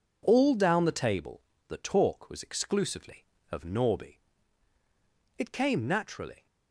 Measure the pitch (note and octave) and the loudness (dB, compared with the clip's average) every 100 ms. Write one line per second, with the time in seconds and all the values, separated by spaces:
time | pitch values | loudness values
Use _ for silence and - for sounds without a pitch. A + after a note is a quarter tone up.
0 | _ _ - B3 C#4 A#3 F#3 E3+ E3+ - | _ _ 4 6 6 4 4 4 2 0
1 | A#2+ F#2+ C#2 A#1 _ _ _ - - G3 | -2 -2 -4 -16 _ _ _ -12 -2 2
2 | B2+ - - - - - - G3+ E3 - | 2 -2 -16 -16 -10 -10 -2 -2 -2 -8
3 | - - _ _ _ D#2+ E2 G#2 B2 F2+ | -14 -20 _ _ _ -10 -6 0 0 0
4 | - _ _ _ _ _ _ _ _ _ | -6 _ _ _ _ _ _ _ _ _
5 | _ _ _ - - - C#4 A3+ A2+ G3+ | _ _ _ -10 -10 -4 -2 -2 -2 -4
6 | - - D#2+ - _ _ _ | -6 -12 -14 -14 _ _ _